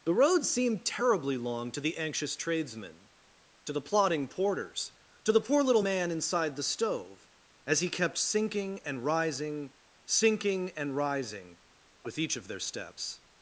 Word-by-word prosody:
The 165 +1 +2
road 315 +1 +6
seemed 240 -5 +1
terribly 185 - +2
long 120 0 -4
to 145 - -4
the 155 +3 0
anxious 150 -2 -2
tradesmen, 145 -10 -5 0.6
to 150 - -5
the 145 -1 -3
plodding 170 -4 +3
porters, 190 +7 -2 0.3
to - - +6
the 220 0 +6
poor 285 +7 +3
little 250 -6 +5
man 190 -4 +1
inside 160 -2 0
the 145 - -5
stove, 100 - -2 0.4
as 155 +3 +4
he 180 +1 0
kept 175 -1 0
sinking 205 -2 0
and 135 -4 -5
rising, 150 -2 -1 0.3
sinking 205 -4 +3
and 145 -2 -3
rising, 120 -11 -3 0.5
with - - -7
each 160 0 +1
of - - -11
their - - -8
steps. - - -6
160 Hz, 155 wpm, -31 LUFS, 145-205 Hz, 0.6 s, road